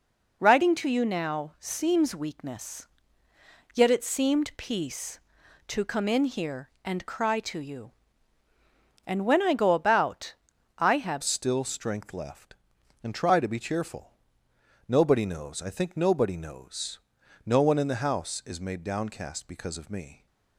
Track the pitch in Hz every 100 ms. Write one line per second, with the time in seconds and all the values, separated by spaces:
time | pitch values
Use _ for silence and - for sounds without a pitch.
0 | _ _ _ _ 202 262 349 330 294 247
1 | 233 180 160 151 151 _ - - 320 349
2 | 302 156 151 - 139 120 - - - _
3 | _ _ _ _ - - _ - 240 240
4 | - - 269 294 302 - - 214 143 -
5 | - - _ _ - - - - 202 226
6 | 202 240 277 220 160 131 139 _ - 180
7 | - - 226 220 - 170 143 139 117 _
8 | _ _ _ _ _ _ _ _ _ _
9 | - 190 202 311 392 269 202 170 202 220
10 | 143 - - - _ _ _ - 175 277
11 | 190 143 - - 127 127 127 - 117 104
12 | - 92 73 - _ - _ _ _ _
13 | 117 110 175 175 117 117 - 160 160 -
14 | - _ _ _ _ _ _ _ - 127
15 | 160 127 101 82 71 - 92 - 180 -
16 | 180 165 107 87 78 65 64 - - -
17 | _ _ _ - - 127 147 147 143 117
18 | 143 110 80 - - 87 92 92 85 101
19 | 110 - 80 - - 87 92 82 76 101
20 | 73 73 _ _ _